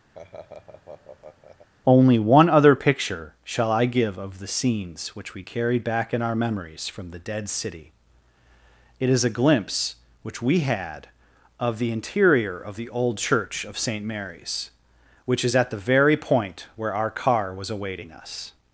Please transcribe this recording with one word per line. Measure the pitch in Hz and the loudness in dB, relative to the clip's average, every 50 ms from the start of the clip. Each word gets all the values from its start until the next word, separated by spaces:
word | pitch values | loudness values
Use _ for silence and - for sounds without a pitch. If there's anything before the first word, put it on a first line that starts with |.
| _ _ _ 80 85 - - 82 82 _ 80 80 _ - - - _ 87 76 76 _ 76 - _ - 76 - _ _ - - _ - _ _ _ _ | _ _ _ -20 -20 -18 -18 -18 -18 _ -18 -20 _ -20 -20 -20 _ -20 -20 _ _ -20 -20 _ -20 -20 -20 _ _ -20 -20 _ -20 _ _ _ _
Only | 135 127 131 131 131 123 | 6 8 8 8 8 6
one | 113 104 107 127 147 160 175 | 4 6 6 8 8 8 8
other | 156 151 143 147 139 | 6 8 8 8 6
picture | - - 143 131 - - - 95 82 80 78 _ _ _ | 6 2 0 0 0 -4 -8 -8 -10 -10 -16 _ _ _
shall | - - - 117 113 | -8 -4 -2 0 2
I | 110 113 123 | 2 2 2
give | 127 120 123 113 104 92 | 2 2 0 0 0 -2
of | 90 98 98 92 92 | -8 -12 -12 -12 -12
the | 98 | -12
scenes | - - - - 127 113 104 95 87 80 78 - - | -8 -6 -2 -2 0 -2 -2 -6 -8 -12 -12 -14 -12
which | - 104 98 - - | -12 -14 -14 -12 -14
we | 98 90 | -14 -14
carried | - - 117 117 120 123 120 107 | -8 -6 -4 -2 0 0 0 -2
back | 117 113 113 113 - - | -2 -2 -2 -2 -2 -2
in | 120 117 | -2 -2
our | 117 113 | -2 0
memories | 113 117 117 110 98 85 80 80 80 - | 0 0 -2 -2 -4 -6 -10 -14 -12 -12
from | - - - 95 87 | -10 -10 -10 -12 -12
the | 85 87 | -12 -12
dead | - - 107 107 107 | -10 -8 -8 -8 -8
city. | 95 - - - 107 85 82 78 - _ _ _ _ _ _ _ _ _ _ _ _ _ _ _ _ _ _ _ _ _ _ | -6 -8 -6 -6 -8 -10 -12 -18 -20 _ _ _ _ _ _ _ _ _ _ _ _ _ _ _ _ _ _ _ _ _ _
It | 131 123 | 2 2
is | 131 123 120 | 4 4 2
a | 120 | 0
glimpse | 104 120 120 156 151 117 92 - - - - - - _ _ _ _ _ _ | 0 2 4 4 4 2 0 -4 -6 -6 -6 -6 -8 _ _ _ _ _ _
which | 117 - - | -14 -10 -4
we | 120 123 170 180 | -2 0 0 2
had | 143 135 120 98 90 82 76 73 - - _ _ _ _ _ _ _ _ _ - | 0 -2 -4 -4 -6 -10 -12 -14 -18 -20 _ _ _ _ _ _ _ _ _ -4
of | 123 120 113 | -4 -4 -2
the | 107 123 117 | -2 -4 -2
interior | 113 113 - - - 202 202 180 156 123 107 98 90 85 | -2 -4 -8 -6 0 4 6 6 6 4 2 -2 -6 -8
of | - 104 101 | -10 -12 -10
the | 107 117 120 | -10 -10 -6
old | 104 120 123 120 107 - | -4 -2 -2 -2 -2 -4
church | - - 139 113 98 - - - - | 0 0 2 0 0 -4 -8 -10 -10
of | 104 104 | -8 -8
Saint | - - 127 110 107 104 | -6 -4 -4 -4 -4 -6
Mary's, | 110 113 107 101 92 85 - - - - - - - _ _ _ _ _ _ _ _ _ _ _ | -6 -6 -6 -8 -10 -12 -14 -10 -10 -8 -8 -10 -12 _ _ _ _ _ _ _ _ _ _ _
which | - 123 - - | -2 0 0 0
is | 123 120 | 2 2
at | 127 123 - | 2 2 2
the | - | -4
very | 104 92 110 127 135 139 147 156 | -8 0 2 4 4 6 4 4
point | 151 - - 143 123 107 95 - - - - _ | 2 2 0 0 2 2 -2 -10 -14 -20 -18 _
where | 110 110 107 95 | -6 -6 -4 -2
our | 104 110 110 | -2 -4 -4
car | - - - 135 123 110 101 92 92 | -6 0 0 2 2 2 0 -4 -6
was | 95 98 95 | -10 -8 -8
awaiting | 113 101 101 98 92 85 85 82 78 | -8 -6 -6 -8 -8 -8 -12 -16 -18
us. | - - - - - - - _ _ _ _ | -20 -16 -14 -14 -14 -14 -16 _ _ _ _